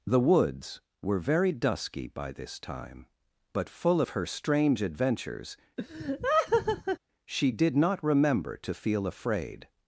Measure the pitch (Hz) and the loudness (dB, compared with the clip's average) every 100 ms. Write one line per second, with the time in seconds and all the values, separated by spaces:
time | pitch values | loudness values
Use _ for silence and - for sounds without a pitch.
0 | - 123 127 175 80 67 - - _ _ | 2 4 6 6 4 -2 -12 -16 _ _
1 | 92 98 85 160 190 131 127 85 - - | -2 -2 0 0 0 0 -2 -2 -6 -8
2 | 64 - 69 69 64 - - 65 62 64 | -8 -8 -8 -8 -12 -12 -10 -10 -10 -16
3 | 62 _ _ _ _ 101 90 - 170 175 | -20 _ _ _ _ -4 -4 -2 0 2
4 | 135 107 87 - - 147 151 110 98 76 | 0 -2 -4 -4 0 2 4 2 0 0
5 | 131 117 - 57 57 - _ - - 320 | 0 0 -4 -10 -12 -18 _ -10 -10 -8
6 | 302 269 494 622 523 453 427 403 - 381 | -6 -2 2 2 4 2 2 -4 -4 -6
7 | _ _ - - 139 107 165 135 165 196 | _ _ -10 -2 0 2 2 4 2 0
8 | 151 143 147 120 65 52 - 87 110 104 | 2 4 4 2 -2 -8 -6 -4 -2 0
9 | 95 - 123 101 64 53 - _ | -2 -4 -2 -2 -4 -12 -18 _